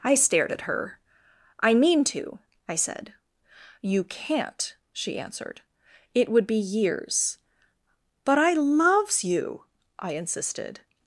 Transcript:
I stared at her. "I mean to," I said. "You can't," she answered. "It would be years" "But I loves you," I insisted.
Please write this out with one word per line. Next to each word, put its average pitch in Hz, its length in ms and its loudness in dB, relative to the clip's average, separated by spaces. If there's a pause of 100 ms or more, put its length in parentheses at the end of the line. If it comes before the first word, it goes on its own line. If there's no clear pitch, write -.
I 269 120 4
stared - 360 2
at - 100 -6
her. - 380 -8 (600)
"I 226 140 2
mean 294 320 4
to," - 340 -6 (280)
I 170 80 -6
said. - 380 -4 (680)
"You 196 220 0
can't," - 720 -6 (180)
she - 260 -8
answered. - 420 -12 (520)
"It 247 160 4
would 220 180 4
be 220 80 2
years" 202 840 -2 (880)
"But 277 120 4
I 330 160 4
loves 330 720 2
you," 175 400 -2 (360)
I 180 120 -6
insisted. - 720 -8 (240)